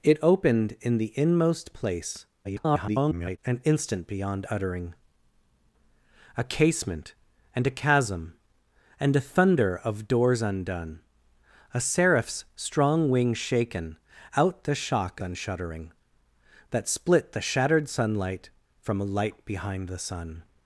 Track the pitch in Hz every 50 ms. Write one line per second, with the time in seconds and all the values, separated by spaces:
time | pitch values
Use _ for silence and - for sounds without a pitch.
0 | - 147 156 151 - 165 185 190 - 151 117 113 110 104 - _ - 120 120 110
1 | 110 107 - 135 147 170 170 170 165 165 165 165 - - - - - 104 90 85
2 | - - - - - _ _ _ _ 101 95 - - 156 147 - - 107 107 127
3 | 143 151 - 85 85 92 92 - _ 123 123 123 - 156 156 151 - - 110 92
4 | 82 - 104 95 98 98 98 98 95 - 110 101 95 92 90 90 87 85 87 _
5 | _ _ _ _ _ _ _ _ _ _ _ _ _ _ _ _ _ _ _ _
6 | _ _ _ _ - - - - - - - - 156 165 160 - - - 85 78
7 | - - _ _ _ _ _ _ _ _ _ 123 123 123 123 - - 147 143 143
8 | 127 104 95 85 80 82 - _ _ _ _ _ _ _ _ _ _ _ _ _
9 | 143 143 139 143 131 - - - 185 190 180 147 110 95 90 - - 117 104 104
10 | 110 - 127 117 120 123 123 113 113 104 98 95 90 92 92 87 82 80 78 78
11 | _ _ _ _ _ _ _ _ _ _ _ _ _ _ - 123 - - - -
12 | 175 185 170 123 107 - - - - _ _ - - - - 151 143 143 156 165
13 | 160 139 127 127 123 120 113 - - - 131 117 117 117 - 90 82 80 78 _
14 | _ _ - - - - - 139 156 185 180 - _ - 143 - - - 139 110
15 | 92 87 - - 98 90 90 - - - 92 85 90 82 80 80 80 78 _ _
16 | _ _ _ _ _ _ _ _ _ _ _ - _ _ - 117 101 - - -
17 | _ 175 175 156 - - - 110 - - - 135 127 143 160 160 151 - - -
18 | 117 107 107 104 95 92 95 92 - - _ _ _ _ _ _ _ - 104 98
19 | 101 98 98 101 104 107 - _ _ - 104 90 85 101 95 95 95 87 92 87
20 | - - 95 85 85 82 80 82 - _ _ _ _